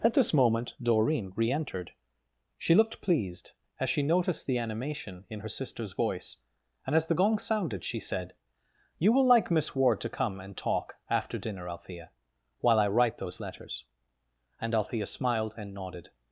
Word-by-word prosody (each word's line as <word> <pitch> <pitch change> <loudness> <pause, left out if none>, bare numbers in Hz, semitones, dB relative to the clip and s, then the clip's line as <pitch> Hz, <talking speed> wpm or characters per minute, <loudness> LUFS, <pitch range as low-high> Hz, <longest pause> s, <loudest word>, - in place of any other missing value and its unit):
At 230 +1 +4
this 260 -10 +5
moment 120 -4 +3
Doreen 115 -2 +2
re 115 +1 +1
entered. 135 - -3 0.7
She 165 - +4
looked 225 +4 +3
pleased 105 - -1 0.3
as - - 0
she 145 - +2
noticed 175 +4 +1
the 130 -2 +1
animation 115 -4 -5
in 110 -1 -6
her 110 +1 -7
sister's 115 -3 -1
voice, - - -1 0.5
and 140 +4 +1
as 160 0 +3
the 165 - +3
gong 205 +5 +3
sounded, 180 - 0
she - - -1
said, - - -2 0.7
"You 200 +7 +5
will 265 +1 +4
like 240 -7 +6
Miss 160 -3 +2
Ward 130 -5 +3
to - - -2
come 105 -7 -2
and 95 0 -11
talk - - -2
after - - 0
dinner, 95 -5 -6
Althea, 85 -1 -9 0.5
while 115 -2 +4
I 105 - +4
write 115 +3 +2
those 90 -2 -5
letters." - - -7 0.7
And 115 0 -3
Althea 110 0 -1
smiled 110 -3 +1
and 100 -2 -8
nodded. 95 -3 -9
115 Hz, 175 wpm, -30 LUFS, 100-155 Hz, 0.7 s, like